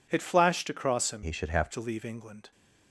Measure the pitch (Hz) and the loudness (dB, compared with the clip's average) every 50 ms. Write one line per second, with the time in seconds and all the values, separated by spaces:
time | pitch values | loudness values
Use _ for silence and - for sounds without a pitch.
0 | _ _ - 160 - - - 180 170 180 170 - - - 147 - - 139 123 123 | _ _ -2 -2 -2 4 6 6 6 6 4 0 -6 -8 -8 -4 -2 0 0 0
1 | - - - 107 90 80 80 - - 76 82 82 78 - - 123 113 120 113 110 | -2 -4 -6 -6 -6 -6 -4 -4 -6 0 2 2 2 2 -4 -8 -6 -6 -6 -6
2 | - 117 113 117 110 110 104 107 - - _ _ _ _ _ _ _ _ | -8 -10 -10 -12 -14 -16 -18 -18 -20 -20 _ _ _ _ _ _ _ _